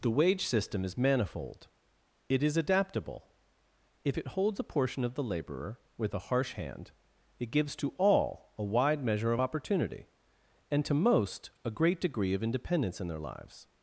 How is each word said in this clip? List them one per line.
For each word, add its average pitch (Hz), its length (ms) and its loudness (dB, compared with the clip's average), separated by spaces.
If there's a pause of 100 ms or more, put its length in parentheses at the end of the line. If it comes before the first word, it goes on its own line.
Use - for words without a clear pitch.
The 120 80 0
wage 170 380 2
system 98 360 0
is 92 140 -4
manifold, 113 680 -2 (600)
it 131 140 2
is 147 160 2
adaptable. 165 800 0 (680)
If 139 140 0
it 165 120 -4
holds 196 300 0
a - 60 -4
portion 131 400 0
of 120 100 -2
the 139 100 -2
laborer 82 540 -4 (200)
with 110 160 -2
a - 160 -8
harsh 123 240 0
hand, 71 380 -8 (460)
it 117 120 -4
gives 147 260 0
to - 220 -2
all 120 600 2
a 107 60 -2
wide 135 400 2
measure 113 300 2
of 117 80 0
opportunity, 139 680 -2 (600)
and 143 140 2
to 143 100 2
most 156 560 2 (140)
a 117 60 0
great 165 280 2
degree 107 340 0
of 98 120 0
independence 120 560 0
in 87 80 -2
their 80 100 -4
lives. 50 480 -10 (160)